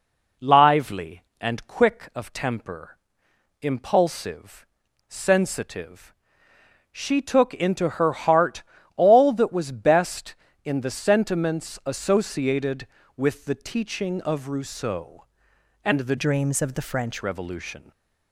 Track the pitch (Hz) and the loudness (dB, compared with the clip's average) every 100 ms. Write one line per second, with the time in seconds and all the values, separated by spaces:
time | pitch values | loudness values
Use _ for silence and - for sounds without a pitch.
0 | _ _ _ _ 127 143 147 151 131 98 | _ _ _ _ 4 8 8 4 -2 -10
1 | 82 90 _ _ 117 120 - - 233 - | -10 -16 _ _ -6 -6 -10 2 2 2
2 | - 127 - - 131 113 - 82 78 _ | -14 -14 -12 -6 -6 -6 -10 -14 -16 _
3 | _ _ _ _ _ _ 143 127 - 208 | _ _ _ _ _ _ -6 -6 0 0
4 | 175 - 98 80 87 - _ _ _ _ | 0 -4 -12 -12 -18 -20 _ _ _ _
5 | _ - - 190 190 - - 98 82 90 | _ -6 2 2 2 -4 -8 -10 -12 -18
6 | - _ _ _ _ _ _ _ _ - | -20 _ _ _ _ _ _ _ _ -14
7 | - 277 - 269 247 - 180 185 170 - | -2 -2 2 4 4 0 -2 0 -2 0
8 | 165 139 - 160 165 - _ _ _ - | 0 0 2 4 2 -4 _ _ _ 2
9 | 185 233 285 226 226 180 143 123 147 165 | 8 8 8 2 0 0 -6 0 4 4
10 | - - - - _ _ - 139 127 - | 2 -10 -16 -20 _ _ -6 -4 -4 -4
11 | - 214 214 175 165 160 - - - - | 2 2 2 -2 -2 -4 -10 -10 -10 -6
12 | - 202 - - 131 139 135 131 - _ | 0 0 0 -4 -2 -2 -4 -8 -12 _
13 | _ - 139 - - 135 - 233 214 - | _ -2 -2 -2 -8 -8 -6 -6 -6 -6
14 | 190 180 - 156 135 139 135 - 120 90 | -6 -4 -4 -6 -6 -8 -8 -8 -6 -6
15 | 82 82 _ _ _ _ _ _ 208 147 | -10 -20 _ _ _ _ _ _ -2 -2
16 | 123 131 147 139 139 131 143 127 - 131 | -2 -2 -2 0 -2 -2 -4 -6 -6 -6
17 | 117 - 101 90 90 87 - - - _ | -6 -8 -8 -8 -8 -10 -12 -16 -20 _
18 | _ _ _ | _ _ _